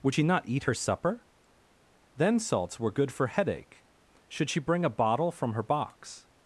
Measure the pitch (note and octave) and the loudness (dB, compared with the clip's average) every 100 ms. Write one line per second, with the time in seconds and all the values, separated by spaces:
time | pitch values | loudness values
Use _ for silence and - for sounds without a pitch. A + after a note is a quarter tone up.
0 | C3+ C3 D#3 F3+ - C3+ - A#2 - F#2+ | 2 2 2 2 0 -2 0 -2 -2 0
1 | E3+ A#3+ _ _ _ _ _ _ _ _ | 0 -2 _ _ _ _ _ _ _ _
2 | _ - F3 A#3 - G#2+ F2 - A2+ A2 | _ 0 2 2 2 0 -2 -2 -2 0
3 | C#3 - C3 - E3+ E2 - - _ _ | -2 0 -2 0 0 -4 -10 -20 _ _
4 | _ _ _ - D3+ - C#3 F3 E3 A2 | _ _ _ -6 -2 -2 0 0 0 2
5 | A2 A#2+ E3+ - B2 A2 G#2+ D3 - - | 2 2 0 -2 -2 -2 -2 -2 -2 -10
6 | - - _ _ | -20 -20 _ _